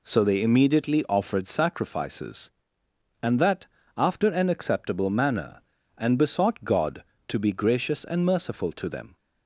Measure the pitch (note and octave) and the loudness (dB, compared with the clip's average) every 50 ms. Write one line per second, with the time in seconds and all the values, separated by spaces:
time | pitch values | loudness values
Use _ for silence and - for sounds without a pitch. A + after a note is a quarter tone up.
0 | _ - - A2+ G#2 G2+ G2 G2 G#2+ A2+ A#2 B2+ C3+ C#3 D3 D#3 - - D3+ D3+ | _ 2 2 4 4 4 2 2 2 4 4 6 6 4 4 2 0 0 -2 -2
1 | - - G2+ G2+ G2+ - - G2 F#2+ - - - D#3 E3+ - - G#2 - - D#2 | 0 0 0 0 0 0 -4 -4 -4 -2 -2 0 0 0 -2 -4 -8 -6 -4 -6
2 | D2 C#2 - - C#2+ A1 A1 - - - _ _ _ _ _ _ _ _ _ _ | -6 -6 -8 -10 -10 -10 -12 -14 -16 -16 _ _ _ _ _ _ _ _ _ _
3 | _ _ _ _ - A#2 B2 A#2+ D#3+ G3+ F2+ - - _ _ _ _ _ _ - | _ _ _ _ -2 0 2 2 2 2 0 -2 -8 _ _ _ _ _ _ 0
4 | C3 F3 F3+ - G#3 G#3+ D#3+ F3+ F#3 F#3 F3 - - - G#2+ - - - G2 F2+ | 0 0 2 2 0 0 2 2 0 0 0 -2 0 -2 -2 -2 -2 -6 -2 -2
5 | F#2+ F#2+ G2+ A#2 C3+ C#3+ B2 F#2+ D2 A#1+ - - _ _ _ _ _ _ _ - | 0 0 0 0 0 0 -2 -4 -6 -8 -16 -20 _ _ _ _ _ _ _ -4
6 | A2+ A#2+ B2+ B2 D3+ C#3+ - - F#3 A3 - - - - G#2+ F2+ D#2 D2 C2+ - | 0 0 2 2 2 0 2 0 0 0 0 -4 -2 0 2 2 2 0 -4 -10
7 | - _ _ _ _ - - G#2+ G2+ G#2 F#2+ - G#2 A2 B2 B2 - - D3+ - | -20 _ _ _ _ -6 -4 0 0 0 -2 2 0 2 2 2 0 -4 -6 -6
8 | - - E3+ F3 F3 F3+ F#3 E3+ - - - - G2 E2+ - - - E2+ C#2+ C2 | -4 -4 -2 0 2 2 0 0 -2 -6 -6 -6 -6 -6 -6 -6 -8 -8 -8 -10
9 | A1+ A1+ - _ _ _ _ _ _ | -12 -16 -20 _ _ _ _ _ _